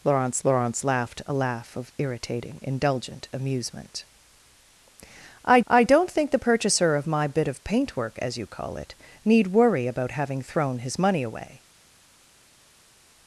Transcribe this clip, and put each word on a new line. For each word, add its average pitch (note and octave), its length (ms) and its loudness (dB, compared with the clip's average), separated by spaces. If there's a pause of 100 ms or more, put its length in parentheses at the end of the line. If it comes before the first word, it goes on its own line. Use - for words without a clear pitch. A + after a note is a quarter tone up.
Laurence C3 400 0
laurence B2 420 0
laughed B2+ 420 -2
a D3+ 80 -4
laugh B2 420 -4
of B2 240 -10
irritating, B2+ 640 -6
indulgent C3 680 -4
amusement. C3 760 -8 (1400)
"I B3+ 220 8
I A#3+ 160 6
don't D#4 280 6
think D4+ 200 0
the C4 80 2
purchaser G3+ 560 2
of C#3+ 120 -2
my D3+ 200 0
bit D3+ 220 0
of B2+ 160 -8
paintwork, G3+ 540 -4
as A#2+ 200 -4
you G#2+ 80 -6
call - 320 -10
it, - 160 -14 (320)
need A3 220 6
worry F#3+ 380 4
about B2+ 260 -4
having C3+ 280 -4
thrown C3 380 -2
his B2 200 -6
money F#3 240 2
away. - 380 -10 (1700)